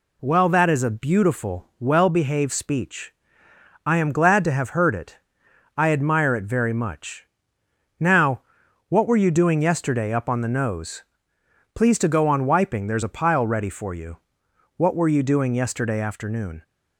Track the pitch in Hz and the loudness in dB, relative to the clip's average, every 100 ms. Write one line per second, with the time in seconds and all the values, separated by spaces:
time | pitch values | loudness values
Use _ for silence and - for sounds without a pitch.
0 | _ _ 127 175 185 180 175 143 123 110 | _ _ -2 2 4 4 2 2 0 -4
1 | 139 190 180 135 104 90 - _ 120 156 | 0 2 2 0 -6 -8 -12 _ 0 2
2 | 185 170 139 147 139 - - 139 87 - | 4 2 0 -2 -2 -4 -4 -6 -6 -12
3 | - _ _ _ _ _ _ _ 151 165 | -18 _ _ _ _ _ _ _ -2 0
4 | 156 139 170 208 170 135 127 165 175 98 | 0 4 4 4 2 -2 -2 0 0 0
5 | - - _ _ _ _ _ - 160 151 | -10 -20 _ _ _ _ _ -2 0 2
6 | 147 156 147 117 98 123 117 113 113 78 | 0 0 0 -2 -2 -2 -2 -2 -6 -8
7 | - - _ _ _ _ _ _ _ _ | -16 -18 _ _ _ _ _ _ _ _
8 | 165 185 147 127 _ _ _ _ _ 185 | 2 4 4 0 _ _ _ _ _ 0
9 | 214 233 190 156 175 156 156 170 - 120 | 2 2 4 2 2 2 0 -2 -2 -2
10 | 107 117 - 120 117 127 131 87 80 - | -2 -2 -2 -4 -2 -2 -2 -4 -10 -16
11 | _ _ _ _ _ _ _ - 226 220 | _ _ _ _ _ _ _ 0 2 4
12 | 170 156 156 139 131 165 196 107 101 110 | 2 2 0 0 2 2 0 -2 -2 -2
13 | 110 - 165 156 113 113 104 - 104 87 | -4 -2 0 0 0 -2 -4 -8 -10 -8
14 | 82 82 _ _ _ _ _ - 175 165 | -12 -16 _ _ _ _ _ -2 -2 2
15 | 165 147 131 143 131 120 123 - 117 107 | 0 2 2 0 0 -2 -4 -4 -4 -2
16 | 107 - 104 113 98 80 _ _ _ | -4 -6 -8 -6 -8 -10 _ _ _